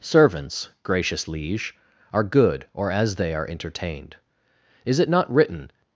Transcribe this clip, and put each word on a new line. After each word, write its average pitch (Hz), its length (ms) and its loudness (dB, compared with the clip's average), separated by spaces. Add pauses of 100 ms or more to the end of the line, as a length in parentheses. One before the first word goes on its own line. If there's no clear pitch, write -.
Servants, 95 640 2 (120)
gracious 90 460 -2
liege! 80 500 -6 (340)
are 107 120 2
good 98 500 2
or 98 160 -4
as 101 280 0
they 85 180 -2
are 78 120 -4
entertained. 82 680 -10 (680)
Is 131 140 0
it 160 120 2
not 175 220 0
written 92 400 0 (240)